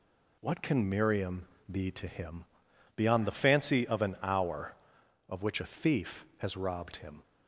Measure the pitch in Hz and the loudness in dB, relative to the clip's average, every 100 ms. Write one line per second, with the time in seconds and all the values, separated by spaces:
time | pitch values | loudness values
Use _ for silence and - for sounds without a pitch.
0 | _ _ _ _ 117 - - 139 98 98 | _ _ _ _ -4 -4 0 2 4 4
1 | 110 104 92 92 87 - - 92 95 - | 4 2 0 -6 -10 -20 -6 -4 -2 -4
2 | 90 - 80 85 82 _ _ _ _ - | -10 -8 -10 -10 -16 _ _ _ _ 0
3 | 110 117 101 - 139 147 - 135 120 110 | 4 4 2 4 6 6 4 2 2 0
4 | 101 92 95 95 87 76 - - _ _ | 0 0 0 0 0 -4 -10 -14 _ _
5 | _ _ - 90 104 - 85 - 160 127 | _ _ -12 -4 -4 -4 -8 -2 2 2
6 | 85 - - _ 101 95 95 90 80 - | -2 -12 -18 _ -8 -4 -4 -4 -8 -12
7 | 80 73 - _ | -14 -16 -20 _